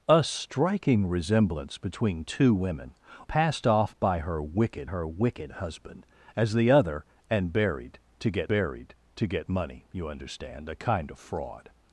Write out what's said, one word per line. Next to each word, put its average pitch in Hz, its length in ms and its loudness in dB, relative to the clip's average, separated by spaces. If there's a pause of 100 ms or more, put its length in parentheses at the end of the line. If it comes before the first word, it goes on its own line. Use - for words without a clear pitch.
"A 156 160 8
striking 143 800 2
resemblance 87 720 2
between 90 480 -4
two 127 300 4
women. 85 400 -4 (280)
Passed 156 440 -2
off 107 320 2
by 92 200 2
her 78 240 -4
wicked 78 480 -2
her 82 220 -6
wicked 117 460 -2
husband - 560 -10 (280)
as 107 200 0
the 117 160 6
other, 85 340 4 (240)
and 92 240 0
buried 98 460 -2 (220)
to 113 100 0
get 85 200 -2
buried 80 480 -2 (220)
to 110 100 0
get 85 200 -4
money, 85 440 -4
you 87 160 -6
understand 69 640 -12
a 80 80 -8
kind 101 340 -2
of - 80 -16
fraud." - 520 -10 (220)